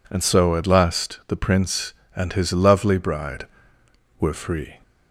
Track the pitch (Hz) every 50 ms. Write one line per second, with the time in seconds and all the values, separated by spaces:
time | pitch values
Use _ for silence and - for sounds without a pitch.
0 | _ - - 92 - - - 95 90 87 82 82 78 92 92 95 90 85 - -
1 | - - - - _ - 101 - - - 95 95 92 87 - - - - _ _
2 | _ _ _ - 92 90 - 101 90 82 92 87 95 98 101 90 - 101 95 92
3 | - 92 78 76 73 71 65 - - _ _ _ _ _ _ _ _ _ _ _
4 | _ _ _ _ 85 78 73 - - - 87 78 71 - - _ _ _ _ _
5 | _ _